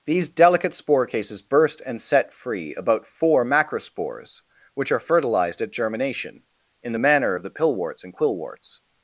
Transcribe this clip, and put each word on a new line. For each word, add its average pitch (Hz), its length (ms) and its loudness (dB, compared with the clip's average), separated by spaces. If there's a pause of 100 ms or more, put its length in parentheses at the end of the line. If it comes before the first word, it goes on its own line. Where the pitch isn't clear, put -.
These 165 240 0
delicate 175 440 4
spore 135 320 2
cases 107 360 -6
burst 147 440 2
and 117 160 -8
set - 320 2
free 87 400 -8
about 92 320 0
four 151 400 2
macrospores, 110 1000 -4 (320)
which 139 180 -4
are 120 80 0
fertilized 113 600 0
at 110 120 -4
germination, 117 720 -6 (380)
in 117 120 -8
the 113 60 -4
manner 127 380 2
of 87 100 -4
the 95 60 -10
Pillworts 110 540 -4
and 92 100 -16
Quillworts. 92 680 -6 (240)